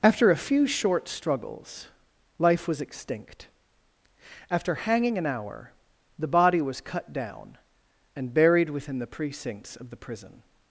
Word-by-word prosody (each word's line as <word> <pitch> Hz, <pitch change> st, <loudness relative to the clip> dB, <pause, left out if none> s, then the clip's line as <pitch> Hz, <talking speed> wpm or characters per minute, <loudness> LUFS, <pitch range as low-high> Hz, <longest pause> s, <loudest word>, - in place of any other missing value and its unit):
After 215 Hz, -1 st, +7 dB
a -, -, +5 dB
few 285 Hz, -, +2 dB
short 215 Hz, -10 st, 0 dB
struggles, 145 Hz, -6 st, -6 dB, 0.5 s
life 170 Hz, 0 st, +4 dB
was 160 Hz, -3 st, -2 dB
extinct. 145 Hz, -, -11 dB, 1.0 s
After 175 Hz, 0 st, -1 dB
hanging 230 Hz, +4 st, +1 dB
an 165 Hz, -, -2 dB
hour, 110 Hz, -7 st, -7 dB, 0.4 s
the 155 Hz, -, -4 dB
body 175 Hz, +1 st, +5 dB
was 135 Hz, -4 st, -4 dB
cut -, -, -8 dB
down, -, -, -9 dB, 0.6 s
and 130 Hz, -3 st, -7 dB
buried 165 Hz, +1 st, +6 dB
within 145 Hz, -2 st, -6 dB
the 120 Hz, -, -5 dB
precincts 140 Hz, -4 st, -8 dB
of 125 Hz, 0 st, -16 dB
the -, -, -12 dB
prison. -, -, -14 dB
165 Hz, 140 wpm, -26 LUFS, 140-180 Hz, 1.0 s, After